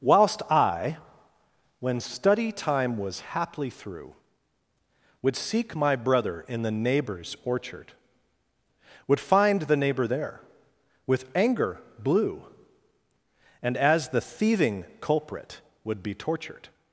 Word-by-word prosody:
"'Whilst 210 - +6
I, 95 - +3 0.8
when 125 -1 -2
study 200 - +2
time 135 - -1
was 100 -2 -5
haply 150 -2 -4
through, - - -14 1.1
Would 135 0 +1
seek 220 - -2
my 145 -3 +2
brother 120 -9 0
in 115 -2 -5
the 110 -1 -1
neighbor's 110 - -1
orchard; 125 0 -5 1.2
Would 140 - +5
find 200 -1 +4
the 150 0 +4
neighbor 140 -3 +1
there 130 +6 -4 0.7
with 130 0 +1
anger 230 +6 +2 0.2
blue, - - +1 1.2
And 125 +1 -1
as 155 +4 +4
the - - +1
thieving 155 - +1 0.2
culprit 150 0 -3 0.2
would 110 -2 -5
be 100 +1 -6
tortured. 160 +6 -6
140 Hz, 115 wpm, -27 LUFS, 120-165 Hz, 1.2 s, Whilst